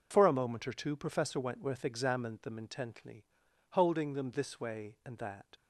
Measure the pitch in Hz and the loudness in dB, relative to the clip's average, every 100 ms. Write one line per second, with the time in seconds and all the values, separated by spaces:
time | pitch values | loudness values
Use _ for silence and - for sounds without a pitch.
0 | _ 208 190 131 123 113 - - 147 147 | _ 8 8 6 0 -4 -6 -6 -6 -4
1 | 156 - 151 147 127 165 139 131 135 117 | -2 -2 0 -2 -4 -4 -4 -4 -4 -2
2 | 131 127 117 110 - 113 110 - 120 113 | 0 0 -2 -6 -10 -10 -10 -8 -8 -10
3 | 127 113 _ _ _ _ _ 196 175 160 | -18 -18 _ _ _ _ _ 4 4 4
4 | 147 139 131 127 131 - 117 110 104 107 | -2 -2 -2 -2 -4 -4 -6 -6 -10 -14
5 | - 113 110 98 - - | -14 -8 -8 -8 -18 -20